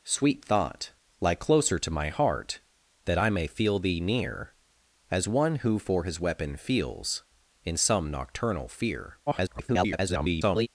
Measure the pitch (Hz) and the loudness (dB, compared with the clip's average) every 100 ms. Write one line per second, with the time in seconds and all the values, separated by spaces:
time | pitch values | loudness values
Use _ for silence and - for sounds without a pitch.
0 | - - 143 - - 104 76 - - _ | -4 2 2 2 2 2 2 -4 -14 _
1 | _ _ 87 85 - 156 - 87 - 78 | _ _ 0 2 4 4 4 0 -2 -2
2 | 76 - 143 67 - - _ _ _ _ | -4 0 0 0 -6 -12 _ _ _ _
3 | - 85 110 98 78 - 107 101 92 85 | 0 2 2 0 -2 0 2 2 2 0
4 | 90 120 98 92 117 _ _ _ _ _ | 0 0 -2 -6 -14 _ _ _ _ _
5 | _ 92 101 123 156 156 120 107 - 92 | _ -2 0 0 0 0 0 0 2 0
6 | 87 80 87 80 76 71 - 127 65 50 | 0 -2 -2 -2 -6 -6 -2 0 -2 -6
7 | - - _ _ _ _ - 82 - 104 | -6 -8 _ _ _ _ -6 0 2 2
8 | 78 69 65 - 117 87 60 - 117 67 | 0 -4 -6 -4 -2 -2 -6 -4 -4 -4
9 | - - - - 92 - - 113 107 - | -10 -8 -4 -2 -2 -4 -2 0 2 0
10 | 95 87 80 85 104 87 - | 0 0 0 2 2 2 0